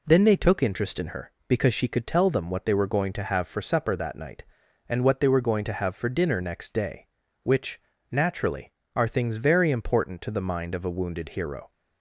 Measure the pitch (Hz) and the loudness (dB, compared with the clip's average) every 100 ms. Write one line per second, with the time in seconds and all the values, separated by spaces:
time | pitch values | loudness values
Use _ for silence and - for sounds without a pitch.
0 | - 170 208 196 - 190 117 92 104 - | 6 6 6 6 4 4 0 0 -4 -4
1 | 85 - - _ _ 123 131 - 123 151 | -6 -8 -14 _ _ 2 2 2 -2 -2
2 | - 170 190 123 85 92 - 101 98 104 | 0 2 2 0 -2 -2 2 2 2 0
3 | 98 92 95 95 85 104 - 160 - 92 | 0 -4 -2 -2 -2 -6 -2 -2 0 -4
4 | 80 60 76 52 - _ _ _ - 120 | -4 -6 -12 -14 -20 _ _ _ -6 2
5 | 131 131 135 131 120 107 104 - 95 - | 2 4 2 4 2 -2 -2 -4 -4 -2
6 | 120 127 175 101 90 85 - 110 95 - | -4 0 0 0 -4 -8 -6 -4 -4 -8
7 | _ _ _ _ - 131 - - _ _ | _ _ _ _ 0 0 -2 -14 _ _
8 | _ 127 170 - 98 69 - _ _ - | _ -2 -2 -2 -2 -2 -10 _ _ -2
9 | 117 131 120 110 139 175 170 123 - 117 | 0 0 -2 0 2 4 2 0 0 0
10 | 85 90 - 107 95 87 85 90 92 87 | 0 -6 -6 -4 -2 -4 -4 -4 -4 -2
11 | 90 85 78 - 80 69 - _ _ _ | -4 -4 -6 -6 -6 -8 -12 _ _ _